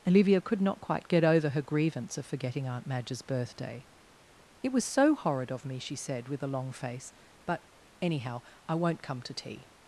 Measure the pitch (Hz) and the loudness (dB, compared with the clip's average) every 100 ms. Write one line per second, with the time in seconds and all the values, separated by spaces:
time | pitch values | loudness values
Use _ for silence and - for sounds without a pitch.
0 | - 190 196 190 - 208 196 - - 156 | 8 6 8 4 2 0 0 0 -4 -6
1 | - 175 160 160 151 135 135 151 160 135 | 2 4 6 6 4 -2 0 2 2 0
2 | 117 - - 135 127 143 131 123 139 127 | -8 -8 -6 -4 -4 -4 -4 -6 -4 -6
3 | 117 127 - 131 120 - 123 120 - - | -6 -10 -4 -4 -4 -8 -10 -12 -16 -20
4 | - - - - - - 262 254 - - | -20 -20 -20 -20 -20 -6 0 0 0 4
5 | 285 285 165 135 127 131 135 131 - 139 | 4 4 0 -2 -4 -6 -6 -8 -8 -8
6 | - 127 120 139 139 135 131 - 143 123 | -6 -6 -6 -6 -4 -4 -6 -8 -8 -8
7 | - - - - - 170 - - - - | -14 -20 -20 -12 -6 -6 -6 -20 -20 -4
8 | 175 151 123 120 - - - 160 170 160 | -2 -2 -4 -8 -12 -18 -4 0 0 -2
9 | - 127 - - - - - - | -6 -8 -8 -12 -12 -14 -16 -20